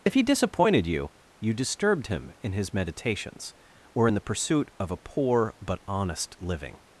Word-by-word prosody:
If 205 - +3
he 265 - +6
disappointed 220 - +5
you, 75 -3 -2 0.3
you 110 +1 +1
disturbed 200 - +1
him - - -6
in 115 -8 -4
his 100 -2 -3
meditations, 95 -5 -3 0.4
or 115 - +5
in 115 - +6
the 100 - +1
pursuit 135 - 0
of 95 -2 -4
a 90 - -3
poor 120 -4 +1
but 95 -3 -5
honest 95 -5 -3
living. 80 -7 -7
105 Hz, 170 wpm, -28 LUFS, 90-145 Hz, 0.4 s, he